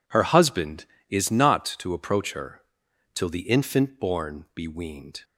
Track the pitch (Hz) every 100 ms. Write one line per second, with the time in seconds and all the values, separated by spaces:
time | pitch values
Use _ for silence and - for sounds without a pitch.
0 | _ 110 - 160 156 - 76 76 - _
1 | _ 98 95 113 143 104 - - 92 85
2 | - 101 - 76 65 - _ _ _ _
3 | _ - 90 87 95 127 135 135 135 -
4 | 95 87 78 76 78 - 82 80 82 73
5 | 71 - -